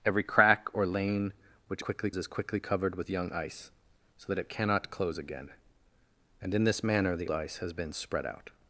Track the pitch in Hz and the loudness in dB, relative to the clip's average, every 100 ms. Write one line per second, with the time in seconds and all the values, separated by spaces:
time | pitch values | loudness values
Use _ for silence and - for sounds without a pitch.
0 | 110 101 - - 107 107 - - 95 98 | 2 0 2 6 8 6 2 0 0 2
1 | 98 101 101 - - _ _ 95 - - | 0 0 -2 -6 -20 _ _ -6 -6 -2
2 | 104 92 85 - - 104 - 98 95 90 | -2 -2 -4 -6 -4 -4 0 0 0 -2
3 | 85 92 90 85 78 - - _ _ _ | -4 -2 -2 -4 -6 -10 -16 _ _ _
4 | _ _ - 95 - - 104 101 - - | _ _ -4 -4 -4 -2 2 2 0 -4
5 | 90 80 71 69 71 - _ _ _ _ | -2 -2 -8 -10 -12 -20 _ _ _ _
6 | _ _ _ _ 95 104 110 101 110 107 | _ _ _ _ -2 4 4 4 2 2
7 | 95 85 82 80 76 - 90 85 80 - | 2 0 -2 -2 -4 -8 -8 -6 -6 -8
8 | - 78 65 - - _ | -4 -4 -4 -10 -18 _